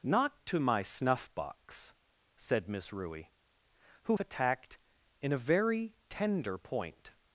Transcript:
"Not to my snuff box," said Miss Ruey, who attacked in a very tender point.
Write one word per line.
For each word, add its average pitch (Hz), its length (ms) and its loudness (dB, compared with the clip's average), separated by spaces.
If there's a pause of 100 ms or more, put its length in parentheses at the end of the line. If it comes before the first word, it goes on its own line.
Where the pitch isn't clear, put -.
"Not 233 440 2
to 175 120 0
my 120 220 4
snuff - 540 0
box," - 580 -10 (420)
said 107 320 0
Miss 98 240 -4
Ruey, 82 400 -8 (720)
who 220 160 2
attacked - 580 -2 (440)
in 143 120 0
a 143 40 2
very 214 580 0 (140)
tender 170 480 -2
point. - 560 -6 (220)